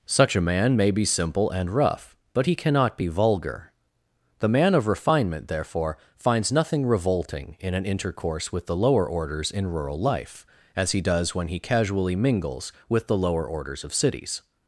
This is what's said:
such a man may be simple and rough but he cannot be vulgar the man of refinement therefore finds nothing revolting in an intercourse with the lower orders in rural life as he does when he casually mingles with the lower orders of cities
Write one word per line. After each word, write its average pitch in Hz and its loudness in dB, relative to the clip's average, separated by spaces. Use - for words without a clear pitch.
such - 2
a 98 4
man 92 2
may 101 4
be 104 0
simple 92 0
and 90 -2
rough - -2
but 131 2
he 175 2
cannot 139 2
be 90 -2
vulgar 80 0
the 107 0
man 156 4
of 123 4
refinement 101 0
therefore 80 -4
finds 117 0
nothing 147 0
revolting 90 -2
in 92 -4
an 92 -2
intercourse 90 -4
with 90 -6
the 87 -2
lower 110 4
orders 78 -4
in 98 -4
rural 73 -4
life 104 -4
as 92 0
he 98 0
does 85 0
when 87 -4
he 90 -6
casually 98 0
mingles 92 -2
with 113 0
the 107 2
lower 85 0
orders 71 -8
of 87 -12
cities - -2